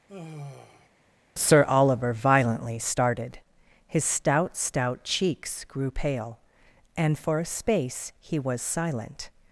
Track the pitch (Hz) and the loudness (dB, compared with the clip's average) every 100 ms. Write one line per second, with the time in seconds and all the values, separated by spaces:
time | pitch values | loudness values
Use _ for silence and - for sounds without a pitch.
0 | _ 196 160 156 143 127 117 - _ _ | _ -18 -14 -14 -14 -16 -20 -20 _ _
1 | _ _ _ - - 151 139 135 139 123 | _ _ _ -4 6 6 8 6 4 4
2 | 123 113 135 135 120 117 120 117 - - | -2 0 4 6 4 0 -6 -8 -4 0
3 | 123 120 117 - _ _ _ _ _ 165 | 0 0 -8 -12 _ _ _ _ _ -2
4 | - - - 143 185 - - 139 123 127 | 0 -2 2 2 0 -4 -4 -2 -2 -4
5 | - - 190 131 - - - 135 135 - | -4 -2 0 -2 -8 -12 -10 -6 -4 -2
6 | 147 131 113 113 _ _ - _ _ - | -2 -2 -6 -12 _ _ -20 _ _ -2
7 | 156 147 - 156 170 - - 214 131 - | 0 0 0 -2 -2 -4 0 0 0 -6
8 | - _ - 156 131 123 - - 165 123 | -12 _ -6 -4 -2 -4 -4 -4 -2 -4
9 | 104 - - _ _ | -8 -14 -18 _ _